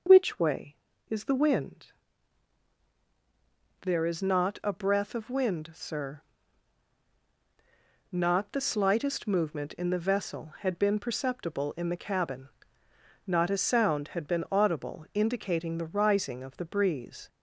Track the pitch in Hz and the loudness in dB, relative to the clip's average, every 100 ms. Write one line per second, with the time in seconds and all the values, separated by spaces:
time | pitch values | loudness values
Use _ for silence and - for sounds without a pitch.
0 | - 370 - - 165 - 147 _ _ _ | 10 8 8 0 0 0 -8 _ _ _
1 | _ 220 - 262 302 208 135 - - _ | _ -6 0 2 4 2 -2 -12 -20 _
2 | _ _ _ _ _ _ _ _ _ _ | _ _ _ _ _ _ _ _ _ _
3 | _ _ _ _ _ _ _ _ 185 170 | _ _ _ _ _ _ _ _ -2 0
4 | 165 165 190 185 180 - - 190 196 202 | 0 -2 0 2 0 -2 -6 -2 0 0
5 | 202 233 220 262 254 170 156 160 - 151 | 0 -6 -4 -2 0 -2 -6 -14 -8 -6
6 | 139 147 _ _ _ _ _ _ _ _ | -6 -10 _ _ _ _ _ _ _ _
7 | _ _ _ _ _ _ _ _ _ _ | _ _ _ _ _ _ _ _ _ _
8 | _ 180 175 180 208 277 - 214 190 220 | _ -2 2 0 0 -4 -2 0 2 2
9 | 277 - - 185 156 151 147 - 175 180 | 0 -4 -2 0 0 -4 -8 -4 -2 0
10 | 175 196 - 135 151 - 190 175 202 208 | 0 0 -2 -12 -12 -6 -4 0 0 2
11 | 240 - 262 254 170 - 143 - 175 175 | -2 -2 -4 -2 -6 -2 -4 -2 -4 -4
12 | - 190 165 131 135 _ _ _ _ _ | -4 -2 -2 -6 -12 _ _ _ _ _
13 | - _ - 175 170 196 - 240 208 147 | -20 _ -2 0 2 0 2 2 2 2
14 | 147 175 147 170 - 196 208 156 123 - | -2 -6 -2 -2 0 2 2 0 -4 -8
15 | 156 208 220 247 - 170 170 165 160 196 | -6 -2 0 0 -2 -2 -2 -4 -4 0
16 | 208 202 - 123 131 - 165 202 202 143 | 2 2 0 -8 -10 -8 -4 0 0 0
17 | 120 - - _ | -8 -16 -20 _